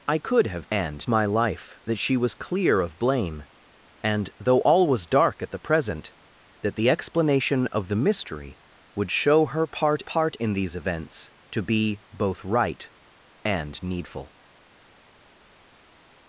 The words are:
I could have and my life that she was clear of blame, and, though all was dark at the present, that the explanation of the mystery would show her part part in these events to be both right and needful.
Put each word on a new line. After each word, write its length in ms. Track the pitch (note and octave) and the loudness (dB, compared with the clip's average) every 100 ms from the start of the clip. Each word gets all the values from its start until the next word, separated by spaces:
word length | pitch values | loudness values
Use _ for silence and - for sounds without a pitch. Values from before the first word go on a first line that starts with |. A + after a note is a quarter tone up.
| - | -2
I 100 | D3+ | -4
could 300 | - B3 C3+ | 2 2 2
have 200 | F2 - | -4 -4
and 380 | G#2+ E2 D2 - | -2 -2 -4 0
my 160 | A2+ | 2
life 560 | G#2 G#2+ A#2 F2 - - - | 2 2 0 -2 -12 -12 -6
that 120 | A2 | -4
she 180 | - C3 | 0 0
was 180 | A#2+ | 0
clear 460 | - - F#3 F3 G#2 | -2 -6 0 2 2
of 180 | E2+ - | 0 -2
blame, 460 | B2 C#3 F2+ D#2 - - - - - - | 0 0 -2 -6 -14 -20 -20 -20 -20 -6
and, 280 | A2 G#2 G2+ - | -2 -2 -4 -2
though 220 | G#2 B2+ | 2 4
all 260 | - F3 F3 | 6 4 4
was 200 | A#2+ - | 2 2
dark 360 | C3+ D#3 - | 2 2 0
at 80 | G2 | -8
the 80 | F#2+ | -8
present, 560 | - D#3+ A2+ D#2 - - - - - - | 0 0 0 -6 -8 -20 -20 -20 -20 -6
that 160 | G#2 F#2+ | -4 2
the 140 | A2+ | 2
explanation 760 | E3+ - E3 D#3 C#3 - C3 B2 | 2 0 0 2 2 2 0 0
of 200 | A2 F#2 | -2 -2
the 80 | G#2 | 0
mystery 600 | D#3+ G#3+ - D2+ C#2+ - - - _ | 2 0 -6 -10 -12 -18 -20 -20 _
would 160 | - G2 | -4 -2
show 360 | - C#3+ D#3 D3 | 0 4 4 4
her 200 | D3+ D#3+ | 0 -4
part 360 | - D3+ D3+ | 0 0 0
part 340 | - E3 D#3+ - | -2 -2 -2 -2
in 180 | A2+ | -2
these 220 | G2 F#2+ E2+ | 0 -2 -4
events 540 | D#2 E2 D2 - - _ _ | -4 -4 -6 -10 -12 _ _
to 100 | A#2 | -6
be 380 | F#2 A2 G#2+ G2+ - | 0 0 0 -2 -10
both 320 | G2 G2+ F#2 | -4 -2 -2
right 460 | F#2+ A#2 G2 D2 - - - _ _ - | -2 0 0 -4 -12 -18 -20 _ _ -8
and 380 | A2 F#2 D2+ C#2 | -4 -2 -4 -8
needful. 560 | F#2 F2+ E2 - C2+ _ _ _ _ _ _ _ _ _ - - - - - _ _ - _ _ | -6 -6 -6 -12 -14 _ _ _ _ _ _ _ _ _ -20 -20 -20 -20 -20 _ _ -20 _ _